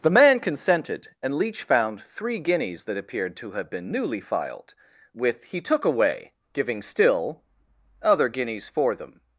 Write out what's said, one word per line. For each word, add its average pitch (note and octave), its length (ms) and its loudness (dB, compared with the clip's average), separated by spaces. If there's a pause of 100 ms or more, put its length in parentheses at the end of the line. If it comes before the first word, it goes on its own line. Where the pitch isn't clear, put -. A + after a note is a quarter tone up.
The D#3+ 80 4
man C4 300 6
consented, D#3+ 680 -2 (120)
and C3+ 140 -4
Leach G#3+ 260 -4
found A2 400 0
three A3+ 380 -8
guineas C#3+ 460 -2
that G#2 120 -4
appeared F#2+ 400 -6
to A2 140 -12
have F#2 180 -8
been F#2 240 -6
newly E3+ 300 -4
filed, C#2+ 520 -6 (400)
with A#2 300 -2
he F3+ 160 -8
took D4 240 0
away, A2+ 480 0 (220)
giving A#2+ 260 -4
Still B2 640 0 (580)
other D3+ 300 4
guineas A2+ 400 -6
for B2+ 260 0
them. C2+ 240 -16 (180)